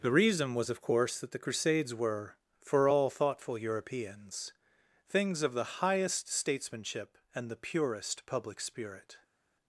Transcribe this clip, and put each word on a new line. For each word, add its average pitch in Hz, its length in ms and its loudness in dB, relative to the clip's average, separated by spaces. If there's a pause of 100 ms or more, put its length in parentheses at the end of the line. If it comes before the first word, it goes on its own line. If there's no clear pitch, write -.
The 123 100 2
reason 156 440 4
was, 120 160 0
of 117 100 -6
course, 120 380 2
that 127 100 -8
the - 80 -10
Crusades 143 560 0
were, 107 420 -2 (240)
for 139 300 6
all 139 220 6
thoughtful 139 500 0
Europeans, 107 960 -6 (560)
things 190 320 2
of 131 120 2
the - 280 -2
highest 190 500 0
statesmanship 117 880 -4 (160)
and 120 160 -6
the 113 60 -6
purest - 720 -4
public 110 320 -6
spirit. - 580 -10 (520)